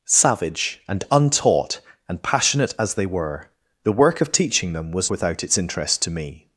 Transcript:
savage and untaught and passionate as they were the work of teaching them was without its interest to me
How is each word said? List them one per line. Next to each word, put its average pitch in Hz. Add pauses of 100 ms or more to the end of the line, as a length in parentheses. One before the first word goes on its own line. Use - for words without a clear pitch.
savage -
and 95
untaught 139 (260)
and 87
passionate -
as 110
they 98
were 80 (340)
the 107
work 143
of 151
teaching 120
them 80
was 92
without 92
its -
interest 85
to -
me 76